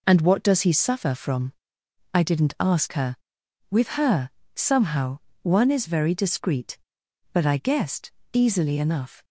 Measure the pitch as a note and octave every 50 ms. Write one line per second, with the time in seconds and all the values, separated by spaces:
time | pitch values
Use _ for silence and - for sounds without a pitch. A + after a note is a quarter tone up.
0 | _ - F#3 E3+ D#3 F3 F#3+ - _ G3+ G3 - - F#3 D#3 - - - B3+ B3
1 | - D3 B2+ - - - C3 B2+ B2+ C3 _ _ _ _ _ _ _ _ _ _
2 | _ _ - F3+ E3+ - F3 D#3 D#3 C#3+ - _ F3+ F#3 F3+ D#3 - - - D3+
3 | C3 B2+ B2 _ _ _ _ _ _ _ _ _ _ _ G3 A3 A#3+ - - C#4+
4 | D4+ C4+ G3+ C#3+ B2+ - _ - - _ _ - - - C4+ C4 A3 D#3+ D3+ C#3+
5 | C3 B2+ C3+ - - - - _ _ F3 F3 G3+ A#3+ C4 C#4+ C4+ A3 E3 E3+ D#3
6 | D3+ D#3+ F3+ - G3+ F#3 - - - F3+ D3 B2+ - - - _ _ _ _ _
7 | _ _ _ _ _ _ - F3 D3+ D3 C#3+ C#3 _ B3+ C#4+ D4 F#3+ C3+ - -
8 | - - _ - - _ - B3 B3 A#3+ G3 F#3 D#3+ D3 D3 D3 D3 D#3 E3 C#3+
9 | C3 - - - _ _